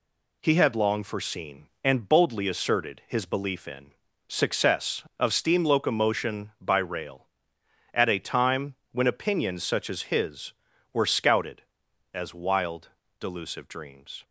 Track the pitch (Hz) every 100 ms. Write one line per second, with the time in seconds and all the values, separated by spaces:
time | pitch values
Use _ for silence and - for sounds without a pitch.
0 | _ _ _ _ - 156 147 113 104 104
1 | 101 101 - 95 78 71 76 _ 135 131
2 | 101 156 165 110 98 90 - 104 78 69
3 | _ 117 92 104 98 90 - 69 71 _
4 | _ _ _ - 143 - 139 85 - -
5 | - - 120 - 160 175 156 143 135 110
6 | 110 110 117 104 104 _ 92 98 90 85
7 | 73 67 _ _ _ _ _ _ _ 120
8 | 120 98 - 127 127 131 143 - _ 120
9 | 127 120 - 202 107 90 - 110 - 92
10 | - 151 87 73 - _ _ _ _ 117
11 | 107 - 139 110 80 - _ _ _ _
12 | _ 92 87 87 90 95 90 85 - _
13 | _ _ 101 90 80 - 71 85 76 69
14 | 69 - -